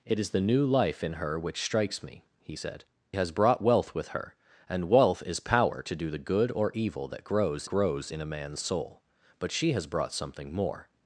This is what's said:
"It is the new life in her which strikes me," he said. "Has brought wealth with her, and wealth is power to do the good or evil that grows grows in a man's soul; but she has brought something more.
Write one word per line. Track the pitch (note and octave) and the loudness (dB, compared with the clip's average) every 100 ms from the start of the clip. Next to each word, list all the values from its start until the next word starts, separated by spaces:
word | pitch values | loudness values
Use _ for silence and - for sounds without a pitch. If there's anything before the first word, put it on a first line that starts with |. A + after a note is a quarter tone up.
"It | - G#2+ | 0 0
is | G2+ | 2
the | G2 | 2
new | G2 B2+ | 4 4
life | C#3+ C3 F#2 - | 4 4 4 0
in | E2 | -6
her | E2 D#2 E2 | -4 -4 -4
which | E2 - | -4 -6
strikes | - A2+ G#2 - | -2 0 0 -4
me," | C#2 B1 _ _ | -12 -16 _ _
he | - | -14
said. | D#2 D2+ C2+ - _ _ | -10 -10 -12 -18 _ _
"Has | G2 F2 | -2 -2
brought | F2 G#2+ B2+ | 4 6 6
wealth | G#2+ A2+ - | 6 4 4
with | D#2+ - | -6 -4
her, | - - _ _ _ - | -6 -8 _ _ _ -6
and | F#2 E2+ | -4 6
wealth | B2 A2+ F2+ - | 6 6 2 -4
is | D#2+ | -6
power | - A#2+ G2 B1 | 2 2 2 -2
to | - E2 | -8 -6
do | D#2+ | -4
the | D2+ C2+ | -6 -2
good | F#2+ A#2+ | 0 2
or | A2 G#2+ | 0 -2
evil | A2 G#2+ C2+ C2+ | 0 -4 -4 -8
that | - | -10
grows | - G#2 G2 D2 - | -2 0 0 -2 -2
grows | G2 G2 C#2+ - | 0 2 0 -6
in | D#2 | -8
a | D#2 | -6
man's | D2+ D2 D2 | -6 -8 -8
soul; | - F2 - - _ _ _ _ | -4 -4 -4 -12 _ _ _ _
but | F2+ | -6
she | - E3 | -2 0
has | A#2+ | -2
brought | D2+ E2 C#2 | -2 -4 -4
something | - D2 C#2 C#2+ | -6 -10 -10 -8
more. | F2 F#2 - - _ | -4 -4 -6 -18 _